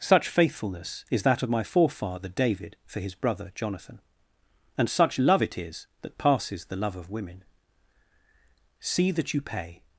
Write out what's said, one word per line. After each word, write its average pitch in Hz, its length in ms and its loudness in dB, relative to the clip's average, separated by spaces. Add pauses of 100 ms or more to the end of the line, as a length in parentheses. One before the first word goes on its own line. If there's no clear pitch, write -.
Such - 260 6
faithfulness - 800 0
is 113 100 2
that 127 220 2
of 117 60 -2
my 113 120 2
forefather 101 640 0
David 92 480 -2 (120)
for - 120 -8
his 95 140 -6
brother 92 400 -2
Jonathan, 107 480 -8 (760)
and 117 140 2
such - 300 2
love 147 240 4
it - 160 -2
is 85 300 -10 (120)
that - 160 -12
passes 127 500 0
the - 100 -8
love 98 200 -2
of 87 140 -12
women. 95 340 -10 (1400)
See 180 320 0
that 156 220 -2
you 143 80 0
pay 87 400 -8 (160)